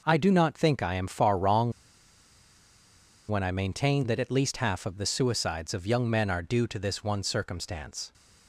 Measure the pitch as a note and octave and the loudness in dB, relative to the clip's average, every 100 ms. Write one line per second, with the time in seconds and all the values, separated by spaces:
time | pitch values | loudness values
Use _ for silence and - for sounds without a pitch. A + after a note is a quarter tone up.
0 | D#3 D#3+ F#3+ F#3 D#3+ - D#3+ C3+ F2+ F#2 | 4 4 6 6 4 2 2 2 0 -2
1 | F#2+ - A2+ G2 G2 G#2+ A#2+ - _ _ | -4 2 2 4 4 4 2 -2 _ _
2 | _ _ _ _ _ _ _ _ _ _ | _ _ _ _ _ _ _ _ _ _
3 | _ _ - G#2 F2+ F#2 F#2+ - C#3+ C#3+ | _ _ -4 0 0 0 -2 -2 0 0
4 | A#2+ A#2 B2 B2+ C#3 - A#2+ F#2 G#2 F#2 | 0 -2 0 0 0 -2 -2 -2 -6 -6
5 | G2+ - B2+ A2 F2+ D#2+ D#2 G2+ F#2 A#2+ | -6 0 0 0 -4 -6 -6 -6 -2 0
6 | A#2+ A2 G#2 F2 F2 A#2+ A#2 G#2+ G2+ - | 2 0 0 -2 -2 -2 -2 -4 -4 -4
7 | G#2 G#2 F#2+ A2 - F2+ - F2 D2 - | -4 -4 -2 -4 -4 -10 -8 -10 -10 -12
8 | - _ _ _ | -14 _ _ _